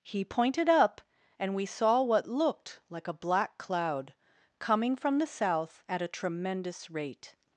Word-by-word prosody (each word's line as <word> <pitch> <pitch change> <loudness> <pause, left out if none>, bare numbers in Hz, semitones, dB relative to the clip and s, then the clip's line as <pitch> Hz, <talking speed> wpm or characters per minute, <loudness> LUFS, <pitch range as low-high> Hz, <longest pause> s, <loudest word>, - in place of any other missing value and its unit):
He 200 -2 -5
pointed 265 +11 +1
up, 330 -1 +6 0.4
and 195 0 -2
we 195 0 -1
saw 225 +5 +3
what 230 -5 +3
looked 285 +2 -2
like 170 -1 -11
a 175 - -4
black 180 +6 0
cloud 160 -7 -3 0.5
coming 230 +4 +2
from 280 +1 0
the 315 - +2
south 170 - -2
at 180 -1 -3
a 175 - -2
tremendous 180 0 -5
rate. 150 -5 -9
195 Hz, 160 wpm, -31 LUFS, 175-240 Hz, 0.5 s, up